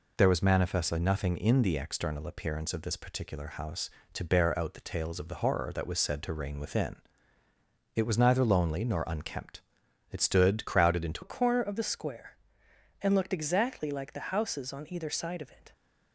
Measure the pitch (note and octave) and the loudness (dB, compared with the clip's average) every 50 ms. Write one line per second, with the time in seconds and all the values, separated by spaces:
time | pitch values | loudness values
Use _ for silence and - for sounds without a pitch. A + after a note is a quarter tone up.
0 | _ _ _ - G2+ F#2+ F#2 F2 G2 F#2+ F#2+ F#2 F#2 - - F2+ E2 - E2+ E2+ | _ _ _ 4 6 6 6 6 4 4 6 6 4 2 0 -2 0 0 -2 0
1 | E2+ F#2 G2 - - F2+ F2 - - G#2+ B2+ C3+ A#2 F#2+ D#2+ C#2 C2+ - - - | 2 2 2 2 0 -2 -2 2 2 2 4 4 4 2 0 -2 -4 -6 -6 -4
2 | - D#2+ D2+ D2 D2+ E2 - - - E2 D2+ D#2 D#2+ - - E2 - E2+ - - | -4 -4 -4 -4 -6 -8 -10 -6 -4 -4 -4 -2 -4 -4 -6 -6 -6 -6 -8 -8
3 | - - - - F2 - - D2 D2 D2 - - D2+ D#2 F2 - - - - - | -10 -12 -10 -10 -8 -8 -8 -8 -8 -8 -8 -8 -8 -6 -6 -8 -10 -10 -12 -20
4 | _ _ - - F2 D#2+ F2+ F2+ E2+ E2+ - F2 E2+ D#2 - - _ - - E2+ | _ _ -8 -8 0 2 4 4 4 4 2 0 -4 -4 -6 -12 _ -6 -4 -4
5 | D#2+ E2+ E2 D#2+ D#2+ E2 E2 - - B2+ - - - D#2+ E2+ E2 - - F2 - | -4 -4 -6 -8 -8 -10 -6 -2 -2 -2 0 -2 -4 -4 -6 -6 -6 -4 -4 -4
6 | - - D2 D2 - - D#2+ D2+ C#2+ C#2+ D2 C#2+ D2 - - A2+ F2 A#1 G1+ - | -2 -2 -4 -4 -4 -6 -6 -6 -6 -6 -6 -6 -8 -4 -2 -2 -2 -2 -6 -12
7 | _ _ _ _ _ _ _ _ _ _ _ _ _ _ _ _ _ _ _ A#2 | _ _ _ _ _ _ _ _ _ _ _ _ _ _ _ _ _ _ _ -2
8 | A2 A2+ G#2 G#2+ B2 B2 B2+ B2+ C3 A2+ G2+ F2+ F2 E2 D#2 D#2+ A2+ B2 G#2 E2 | 0 0 4 4 6 6 6 6 4 6 6 4 4 2 0 -2 -2 0 0 0
9 | - - E2 D2+ - - - D#2 - - - - _ _ _ _ _ _ _ _ | 0 -2 -4 -4 -6 -6 -8 -8 -10 -10 -20 -20 _ _ _ _ _ _ _ _
10 | _ _ - - - - - F#2+ F#2 F#2+ G#2 A2 - - - F#2+ F2 F2 F2 E2+ | _ _ -6 -4 -2 2 6 6 6 6 4 2 -4 0 4 6 6 6 4 2
11 | E2 D#2+ D#2 - - - - - B3 A#3+ A#3+ B3 A3 G3+ G3+ G3+ G#3+ - - - | -2 -2 -6 -6 -10 -14 -4 0 0 2 2 2 0 -2 -4 -4 -4 -6 -6 -6
12 | - D3 A#2+ - - - - _ _ _ _ _ _ _ _ _ _ _ _ _ | -6 -8 -8 -8 -16 -20 -20 _ _ _ _ _ _ _ _ _ _ _ _ _
13 | - G3 G3+ G3 F#3+ - F#3+ D#3 D#3 C#3+ E3+ F#3+ A#3 C4 - - - D3 C#3+ C#3 | 0 2 2 2 2 0 -4 -4 0 0 2 2 2 0 -2 -6 -6 -4 -4 -6
14 | C3+ - _ C#3 - - - G3+ A3+ - - C#3+ B2+ C3+ C#3 C#3 D3+ - F3+ F3 | -6 -8 _ -10 -8 -4 -2 -2 -2 -2 -6 -8 -8 -8 -10 -10 -10 -8 -8 -6
15 | D#3+ D3+ - - - E3 F3+ E3+ E3 - - - - - _ _ _ _ _ _ | -6 -4 -6 -6 -6 -6 -6 -8 -10 -12 -16 -20 -20 -20 _ _ _ _ _ _
16 | _ _ | _ _